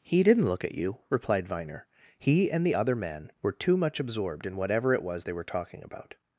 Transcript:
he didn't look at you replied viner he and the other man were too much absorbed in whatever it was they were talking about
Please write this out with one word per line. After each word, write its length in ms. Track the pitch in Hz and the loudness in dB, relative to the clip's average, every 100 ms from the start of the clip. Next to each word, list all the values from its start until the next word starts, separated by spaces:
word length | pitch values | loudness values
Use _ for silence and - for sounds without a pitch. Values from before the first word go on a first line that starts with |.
he 200 | - 175 | 2 4
didn't 260 | 190 233 123 | 6 6 4
look 140 | 90 | 0
at 100 | - | -4
you 240 | - 90 117 _ | -2 -4 -4 _
replied 380 | 123 - 101 90 | -2 2 0 0
viner 380 | 85 80 73 - _ - _ | -6 -6 -12 -14 _ -20 _
he 340 | - 160 196 | 2 4 4
and 140 | 170 | 2
the 100 | 170 | 2
other 220 | 98 117 120 | 2 2 0
man 360 | 87 76 80 _ | -4 -8 -14 _
were 100 | 101 | -4
too 240 | - - 185 | 0 2 2
much 240 | 160 - | 2 -2
absorbed 460 | 131 110 92 76 95 | -4 -2 -4 -4 -6
in 100 | 95 | -4
whatever 380 | 95 110 127 | 0 2 2
it 80 | 127 | 0
was 220 | 90 87 | 0 -6
they 80 | 92 | -6
were 100 | 85 | -6
talking 380 | 85 90 87 - | -4 -6 -6 -14
about 300 | - - - - _ | -14 -16 -16 -20 _